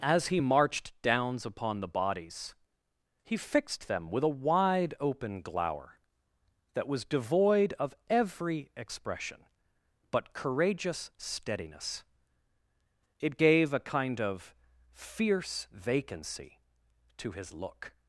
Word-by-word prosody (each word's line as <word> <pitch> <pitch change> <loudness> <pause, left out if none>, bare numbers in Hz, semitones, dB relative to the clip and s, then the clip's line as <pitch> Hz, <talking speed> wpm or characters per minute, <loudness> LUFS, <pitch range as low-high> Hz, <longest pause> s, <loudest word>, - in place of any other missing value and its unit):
As 165 +4 +4
he 180 0 +3
marched 145 -1 +3
downs 125 0 +2
upon 110 -2 -4
the 95 - -4
bodies 90 -2 -3 0.7
he 225 - 0
fixed 295 +6 -1
them 85 -2 -2
with - - -1
a 155 - +6
wide 175 +4 +3
open 125 -9 -3
glower 85 -6 -4 0.8
that - - -2
was 135 -5 -2
devoid 190 - +4
of 140 - -3 0.2
every 170 -9 +1
expression - - -7 0.6
but - - 0
courageous 170 +4 0
steadiness. 75 -3 -5 1.1
It 155 -3 -2
gave 160 0 +7
a 135 - +3
kind 130 -4 -2
of 95 -4 -4 0.4
fierce 195 - -1
vacancy 105 - -4 0.6
to - - -6
his - - -11
look. - - -11
140 Hz, 115 wpm, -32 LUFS, 105-170 Hz, 1.1 s, gave